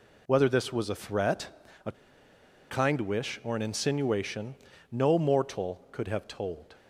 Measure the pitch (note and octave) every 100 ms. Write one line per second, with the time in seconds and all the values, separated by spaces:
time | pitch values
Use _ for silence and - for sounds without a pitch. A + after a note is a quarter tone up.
0 | _ _ - C3+ C3+ B2+ - A#2+ G#2+ G2
1 | - G2+ G2+ F#3 - - - - A2 -
2 | _ _ _ _ _ _ - - C3+ D3
3 | G2 G#2 C3 - A#2 A2+ A2 A2 C#3+ C#3+
4 | C3+ G#2 G2 - A2 C3+ - - _ A#2+
5 | C#3 E3 D3 C#3 C3 - F2+ F2+ - -
6 | G2+ G#2+ - - G2 D#2+ - -